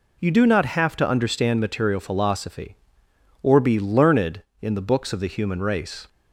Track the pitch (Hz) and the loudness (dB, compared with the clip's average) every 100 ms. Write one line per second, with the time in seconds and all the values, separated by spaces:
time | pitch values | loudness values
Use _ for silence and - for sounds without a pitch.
0 | _ _ 175 180 240 214 143 - 165 - | _ _ 0 4 4 4 2 -2 -4 -2
1 | 120 127 117 - 120 117 107 - 110 98 | 0 0 -2 -2 0 0 -2 -2 -2 -2
2 | - 95 104 98 - - - - _ _ | -4 -2 0 -2 -6 -12 -14 -16 _ _
3 | _ _ _ _ 135 139 127 110 101 110 | _ _ _ _ 4 4 4 0 2 4
4 | 160 139 85 90 _ _ 107 101 95 131 | 4 4 0 -6 _ _ -6 -4 -2 -2
5 | - 98 92 - 104 90 101 95 - - | -2 -6 -6 -4 -4 -4 -4 -4 -8 -16
6 | - _ _ | -18 _ _